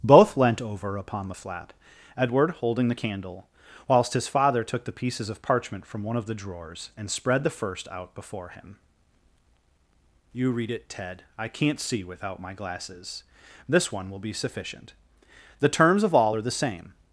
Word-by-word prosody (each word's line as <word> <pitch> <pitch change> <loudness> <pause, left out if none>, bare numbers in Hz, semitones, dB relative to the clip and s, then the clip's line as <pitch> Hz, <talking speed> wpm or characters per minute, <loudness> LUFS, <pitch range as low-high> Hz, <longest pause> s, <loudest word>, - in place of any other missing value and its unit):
Both 175 +9 +11
leant 125 -3 +4
over 100 -3 -6
upon 100 0 -7
the 90 - -10
flap; - - -11 0.4
Edward 130 +5 +3
holding 120 +1 +1
the 120 - +1
candle, 95 -6 -7 0.4
whilst 125 -2 +5
his 125 -2 0
father 140 -4 +4
took 120 +2 -5
the - - -7
pieces 120 -3 -4
of 110 - -10
parchment 105 -6 -1
from 110 - -9
one 115 +3 -3
of 120 -3 -3
the 115 - -5
drawers, 90 -4 -11
and 105 -2 -10
spread 130 +2 +1
the 165 - +2
first 95 -10 -7
out 90 -1 -11
before - - -12
him. - - -19 1.6
'You 125 +1 0
read 120 -1 -3
it, 115 - -7
Ted. 90 -2 -10 0.2
I 110 +1 -5
can't 150 +5 0
see 120 -7 -2
without 90 +1 -10
my 90 +1 -11
glasses. 90 -1 -9 0.5
This 180 +2 +4
one 95 -4 -8
will 95 - -11
be 105 +1 -8
sufficient. - - -7 0.7
The 145 +1 +5
terms 165 +7 +6
of 220 - +2
all 110 -1 +6
are 110 - -2
the 125 +2 -3
same. 115 - -3
110 Hz, 180 wpm, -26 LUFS, 95-125 Hz, 1.6 s, Both